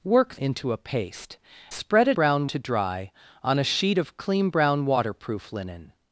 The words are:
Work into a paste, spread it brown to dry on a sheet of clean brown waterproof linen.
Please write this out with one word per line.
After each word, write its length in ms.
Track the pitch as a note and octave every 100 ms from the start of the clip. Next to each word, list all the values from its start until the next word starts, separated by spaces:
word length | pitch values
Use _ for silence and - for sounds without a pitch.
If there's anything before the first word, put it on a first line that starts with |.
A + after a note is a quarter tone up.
Work 320 | F#3 A#3+ B3
into 380 | - C#3 - C3
a 40 | A2+
paste, 600 | - B2+ F2+ - - - _ - -
spread 340 | - - G#3+ B3
it 100 |
brown 360 | B3+ D3 C#3+ C#3
to 100 | C#3
dry 540 | B2 A2+ F#2+ F#2 G2 _ - -
on 140 | B2 C#3
a 60 |
sheet 340 | C3+ - G3 F#3
of 200 | D#3+ -
clean 320 | - G3 F#3+
brown 360 | D#3+ D3 C#3+
waterproof 680 | C#3 C3 A2 G2 - G#2+ -
linen. 400 | G#2+ F#2 F2 D#2 _ _